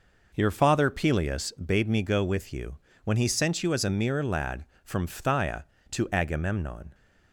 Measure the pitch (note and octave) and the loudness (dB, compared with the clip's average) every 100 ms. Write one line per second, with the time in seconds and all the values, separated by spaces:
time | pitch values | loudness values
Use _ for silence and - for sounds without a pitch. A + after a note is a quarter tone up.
0 | _ _ _ - G#2 - C#3+ D3+ C#3 - | _ _ _ 0 0 4 4 6 2 2
1 | D#3 A2+ D2+ C2+ - - E2+ G2 G#2+ A2+ | 2 2 2 -2 -6 -8 0 0 2 0
2 | F#2+ G2+ F#2 F#2+ - C2+ A#1+ C#2 _ _ | 2 2 2 -2 -4 -10 -10 -12 _ _
3 | - A2 A#2+ - D#3 E3+ F3 C#3 G2+ G2 | -2 2 2 2 0 0 0 0 0 0
4 | A#2 C#3 C#3+ E2+ C2 B1+ - _ - G2 | 0 0 -2 -2 -2 -6 -12 _ -6 -4
5 | F2 - B2+ C#3 E2 A1+ - _ _ - | -4 -4 -2 0 -2 -6 -12 _ _ -4
6 | G#2+ F#2+ D#2+ D#2 F2+ G#2 D2 A#1 - - | 0 0 0 -2 -2 -2 -6 -10 -16 -20
7 | _ _ _ | _ _ _